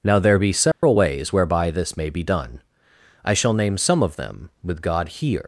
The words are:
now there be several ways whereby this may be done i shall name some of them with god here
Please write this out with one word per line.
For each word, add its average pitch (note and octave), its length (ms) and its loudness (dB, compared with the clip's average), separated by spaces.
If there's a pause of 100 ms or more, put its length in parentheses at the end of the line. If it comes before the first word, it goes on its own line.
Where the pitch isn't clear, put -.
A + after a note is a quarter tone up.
now G2+ 160 4
there G2+ 200 6
be G2 140 2
several D#3 420 2
ways D2+ 400 0
whereby E2+ 380 2
this E2 260 -6
may D#2 120 -4
be E2 140 -6
done D#2 380 -4 (640)
i G#2 80 0
shall A2+ 200 0
name G#2 240 0
some F3 240 2
of F2 140 0
them G#1 340 -12 (140)
with E2+ 180 -6
god E2+ 280 -2
here C#3 280 -4 (120)